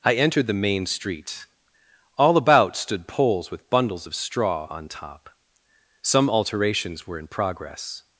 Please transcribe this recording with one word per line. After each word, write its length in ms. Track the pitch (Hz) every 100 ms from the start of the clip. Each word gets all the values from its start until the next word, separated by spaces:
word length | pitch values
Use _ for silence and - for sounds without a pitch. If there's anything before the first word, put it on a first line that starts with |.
I 120 | -
entered 320 | 120 151 156 117
the 180 | 101
main 220 | 101 98 92
street. 580 | - 101 80 - - - _ _ _ _ _ _ -
All 180 | 147
about 400 | 170 135 143 95
stood 320 | - - 98 87
poles 440 | - 131 95 85
with 180 | 85 _
bundles 380 | 123 120 90 80
of 100 | -
straw 540 | - 123 107 80 76
on 180 | 80 78
top: 400 | - 76 71 - _ _ _ _ _ _ _
some 260 | - 135 139
alterations 800 | 110 104 107 104 104 92 82 -
were 120 | 82
in 100 | 80
progress. 760 | - 98 82 73 - - - _